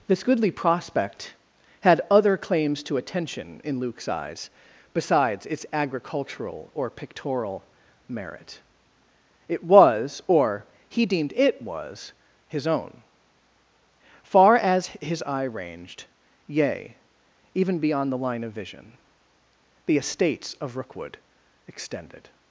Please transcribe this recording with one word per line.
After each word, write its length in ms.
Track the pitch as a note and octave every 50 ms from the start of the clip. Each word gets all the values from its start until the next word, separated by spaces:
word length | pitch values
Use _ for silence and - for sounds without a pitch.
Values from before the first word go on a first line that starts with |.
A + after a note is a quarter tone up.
| _
This 160 | - F#3+ F3+
goodly 300 | - B3 C4 A3+ A3 F3+
prospect 800 | C#3 - - E3+ E3+ F3 - - - - G2 G2+ - - - - - _ _ _ _ _ _ _ _ _
had 200 | - F#3+ E3+ D#3 - -
other 280 | G3+ G#3 G3+ G#3 G3
claims 440 | F#3 - - G3 D#3+ D3+ D3 D3 C#3+ -
to 140 | - D3+
attention 640 | B2 - - - F#3 E3+ C#3 - B2 E2+ E2+ E2 - -
in 160 | D3 C#3 B2
Luke's 280 | B2+ B2 A2+ - -
eyes 420 | - F#2 D#2+ D2 D2 E2 - - - _ _ _ - - - _ _ _
besides 520 | E3+ - - F3+ D3+ C#3 A#2+ G#2 F#2+ -
its 200 | - D#3 - - -
agricultural 1000 | - D3+ D3 C3+ B2+ B2 - - - C#3+ C3+ - - - A#2+ F#2+ E2+ D#2+ D#2 - _
or 160 | - C3 A2+
pictorial 720 | _ - D3 - - - - D3 C3 B2+ A2+ G2+ F#2+ F#2 _ _ _ _ _ _ _ _ _
merit. 540 | - B2+ A#2 A2+ G#2+ - - - - - - _ _ _ _ _ _ _ _ _ _ _ _ _ _ _ _ _
It 160 | - E3+ - -
was, 580 | E3 F#3+ G3+ E3+ C3+ A2+ G#2+ A#2+ C#3+ - - -
or 400 | - F3+ D#3 C3 A2 G2+ G2+ - _ _ _ _
he 180 | _ - A#3 A#3
deemed 280 | F3+ G3+ E3+ D3+ C#3 -
it 260 | A3+ C#4 C4+ - -
was, 520 | A#2+ G2 E2 D#2 D2+ C#2 F#2+ - - - _ _ _ _ _ _ _
his 200 | _ - D3 B2
own. 320 | D#3+ D#3+ B2+ E2+ - - - _ _ _ _ _ _ _ _ _ _ _ _ _ _ _ _ _ _ _ _ _ - - -
Far 340 | _ - - F#3+ F#3+ G3+ A#3
as 400 | B3 - F#3+ F#3 F#3 F3 - - -
his 220 | - D3 E3+ D#3
eye 220 | - C#3+ C#3 C3+ C3+
ranged, 600 | C3 A2 G#2 F2+ F2 E2+ F2 F2 F#2 - - - _ _ _ _ _ _ _ _
yea, 500 | - D3 D3+ D3 C3 G#2 G2 G2 A2+ A#2+ _ _ _ _ _ _ _ _ _ _ _ _
even 240 | F3+ F#3 F3+ F#3 D#3+
beyond 340 | D3 D3+ D3 C#3 C#3 C#3
the 60 | C3 B2+
line 260 | C3 B2+ A#2+ A#2 A#2
of 80 | A2+
vision, 420 | G#2+ A2 F#2+ - - - - G#2+ - _ _ _ _ _ _ _ _ _ _ _ _ _ _ _ _ _ _
the 120 | - D#3 C#3+
estates 560 | C3 - - - F#3 E3 A#2 - - - -
of 220 | _ D#3 C3 A#2
Rookwood 420 | C3 B2+ - - F#2 D2+ C#2+ - - _ _ _ _ _ _ _ _ _
extended. 600 | - - - - - - F#2+ E2 - - - - - _ _ _ _